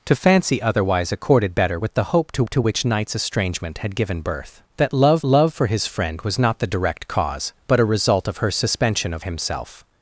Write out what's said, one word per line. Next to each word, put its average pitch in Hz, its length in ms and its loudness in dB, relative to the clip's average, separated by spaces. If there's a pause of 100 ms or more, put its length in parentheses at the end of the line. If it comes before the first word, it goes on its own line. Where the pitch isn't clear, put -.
To 143 100 4
fancy 180 440 4
otherwise 95 520 0
accorded 104 420 2
better 87 260 0
with 107 180 -4
the 110 200 0
hope 170 160 2
to 127 180 0
to 135 140 0
which 110 240 0
Knight's 107 300 -2
estrangement 90 640 -4
had 98 180 -6
given 92 240 -2
birth: 78 400 -8 (160)
that 135 160 0
love 147 300 4
love 147 280 4
for 135 140 -2
his 104 220 -2
friend 85 340 -4
was 104 160 -4
not 117 220 0
the - 80 -2
direct 90 400 -4
cause, 71 460 -4 (120)
but 123 140 4
a 117 60 6
result 104 420 2
of 104 100 -6
her 104 140 -2
suspension - 600 -2
of 82 140 -8
himself. 80 680 -8 (160)